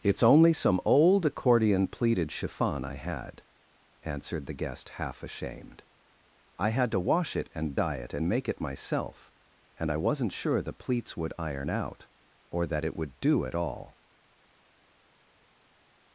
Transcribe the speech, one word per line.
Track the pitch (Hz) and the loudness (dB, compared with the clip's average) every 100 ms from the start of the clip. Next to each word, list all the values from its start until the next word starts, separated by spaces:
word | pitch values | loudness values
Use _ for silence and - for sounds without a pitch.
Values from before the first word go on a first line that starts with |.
"It's | 101 - | 2 4
only | 117 147 165 | 6 8 6
some | 160 110 92 | 4 2 2
old | - 135 165 196 156 | 4 6 6 4 0
accordion | - 127 120 110 98 98 | 0 4 4 6 4 2
pleated | - 120 101 78 | 2 0 2 0
chiffon | - 82 - 113 71 | -2 -6 -2 -2 -2
I | 67 | -6
had," | 69 82 73 50 - _ _ _ _ _ _ | -6 -6 -6 -8 -14 _ _ _ _ _ _
answered | 78 73 - 82 67 | -6 -6 -4 -6 -6
the | |
guest | 69 76 62 - | -6 -6 -6 -14
half | - 73 - | -6 -6 -6
ashamed. | 65 - 67 57 - - _ _ _ _ _ _ _ - | -12 -8 -8 -8 -14 -20 _ _ _ _ _ _ _ -4
"I | 101 | -2
had | 120 123 | 0 0
to | 104 | 0
wash | 92 165 170 | 2 0 0
it | - - | -4 -4
and | 80 78 | -2 -2
dye | 69 85 67 | 0 -2 -2
it | 62 | -6
and | 71 82 | -4 0
make | 117 131 | 0 -2
it | - | -4
myself, | 73 67 - 143 73 - - _ _ _ _ - | -6 -6 -4 -4 -4 -12 -20 _ _ _ _ -4
and | 80 | -2
I | 76 | 0
wasn't | 95 135 113 | 0 0 -2
sure | - 160 120 | -2 0 0
the | 80 | -2
pleats | - - 123 - - | -8 -4 -4 -4 -6
would | 80 - | -6 -4
iron | 82 69 71 | -6 -4 -2
out, | 107 73 - - _ _ _ _ | -2 -4 -8 -20 _ _ _ _
or | 87 82 | -2 0
that | 78 | 0
it | 78 - | -2 -4
would | 76 - | -6 -2
do | 143 135 65 | 0 2 0
at | |
all. | 85 80 60 - _ _ _ _ _ _ _ _ _ _ _ _ _ _ _ _ _ _ _ _ _ _ | -2 -4 -6 -14 _ _ _ _ _ _ _ _ _ _ _ _ _ _ _ _ _ _ _ _ _ _